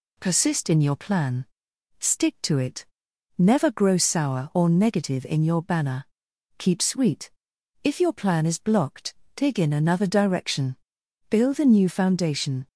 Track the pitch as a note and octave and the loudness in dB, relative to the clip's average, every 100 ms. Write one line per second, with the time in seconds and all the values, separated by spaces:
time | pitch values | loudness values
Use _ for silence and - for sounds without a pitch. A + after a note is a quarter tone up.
0 | _ _ F#3+ E3+ D4+ D4 - D#3 C#3+ C#3+ | _ _ -2 0 0 -2 0 2 2 -2
1 | - G3 C3+ B2 C3 _ _ _ _ _ | -4 -2 -2 -6 -10 _ _ _ _ _
2 | - - D#4+ _ - C#3+ B2+ - - _ | -4 -2 -2 _ -2 -2 -2 -8 -20 _
3 | _ _ _ - F3+ C#4 D#4 - G3 F3+ | _ _ _ 2 4 4 2 2 2 2
4 | - F3 C#3+ C3 C#3 F3 E3+ E3+ A3+ F#3+ | 0 -2 -2 -4 -4 0 2 2 2 -2
5 | C#3+ C3 C3+ D#3 D#3 E3+ E3 E3+ C#3 C3 | -4 -6 -2 -2 0 -2 -2 -2 -2 -6
6 | - _ _ _ _ _ F#3+ F3 - - | -10 _ _ _ _ _ -2 0 -2 0
7 | A#3+ C3+ - _ _ _ _ _ - - | 0 0 -10 _ _ _ _ _ -4 0
8 | F4 - G3 E3 D#3+ E3 - G#3+ C3+ - | -2 0 -2 0 0 -2 0 0 0 -6
9 | - - - - C#4+ A3+ D#3 D3 D#3 F3+ | -16 -16 -20 -4 -2 0 0 0 0 0
10 | G3 G3+ G3+ F3+ - - C3 C3 _ _ | 0 0 0 -2 -4 -4 -4 -6 _ _
11 | _ _ _ A3 B3+ C#4 D4 G#3+ F#3 - | _ _ _ 0 0 2 4 6 4 0
12 | F#3 F#3 E3+ C#3+ - C3 C3 | 0 0 -2 -2 -4 -6 -8